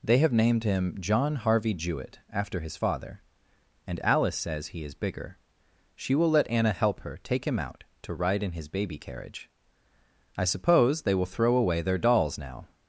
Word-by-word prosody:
They 120 +2 +5
have 160 -2 +4
named 115 0 +4
him 95 -3 0
John 110 - +1
Harvey 110 -3 +2
Jewett 85 -6 -6
after 100 -2 -3
his 80 -2 -8
father, - - -3 0.6
and - - -5
Alice - - +3
says 75 -2 -4
he 80 -3 -9
is 70 -2 -9
bigger - - -7 0.6
she 135 - 0
will 165 +3 +4
let 155 -1 +4
Anna 115 -2 +3
help 90 - 0
her - - -10
take - - -2
him - - 0
out - - -9 0.2
to - - -7
ride 95 +4 0
in 95 -3 -3
his 80 -3 -9
baby 95 -5 -4
carriage. - - -12 0.9
I 90 - 0
suppose 150 - +4
they 100 - +1
will 90 -1 +1
throw 115 +6 +2
away 85 -8 +2
their 95 +1 0
dolls 115 -10 +3
now. 65 -4 -11
100 Hz, 185 wpm, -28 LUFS, 85-120 Hz, 0.9 s, They